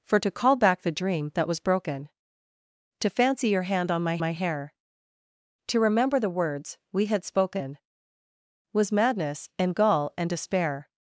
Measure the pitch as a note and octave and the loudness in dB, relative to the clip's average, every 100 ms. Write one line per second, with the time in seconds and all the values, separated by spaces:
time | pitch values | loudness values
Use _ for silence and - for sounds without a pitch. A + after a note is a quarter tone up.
0 | _ G#3+ G3+ - B3+ C4+ G3+ F3+ F3 D#3 | _ 0 0 0 2 4 4 2 -2 -2
1 | F#3 E3+ D3 F3 D#3+ E3 - F#3 D#3 C#3 | -2 -2 -2 -2 -2 -2 0 0 -2 -8
2 | D3 _ _ _ _ _ _ _ _ _ | -10 _ _ _ _ _ _ _ _ _
3 | G3+ - B3 C4+ A3+ F#3+ F#3 F#3+ F3+ E3+ | -2 2 2 2 2 2 0 -2 0 0
4 | E3+ E3 E3 E3 F3+ D3+ C#3+ _ _ _ | 0 -2 -4 -2 -4 -4 -8 _ _ _
5 | _ _ _ _ _ _ - A#3 A3 G#3+ | _ _ _ _ _ _ -4 0 2 2
6 | C4 C4+ G#3 F3 E3 C#3+ - - _ F#3 | 2 2 0 -2 -2 -2 -10 -18 _ -2
7 | G#3 G#3 - - F#3+ - C3+ C#3+ _ _ | 0 -2 0 -2 0 -4 -8 -12 _ _
8 | _ _ _ _ _ _ _ G#3 G#3 G#3 | _ _ _ _ _ _ _ -2 0 2
9 | A#3+ A3 D3+ D3 - - F#3 F3 G#3+ D#3+ | 2 0 -4 -6 -12 -2 -2 2 2 2
10 | D3 - E3+ E3+ - F#3 E3 C#3 D3 _ | 0 -4 -4 -4 -2 -2 -2 -4 -12 _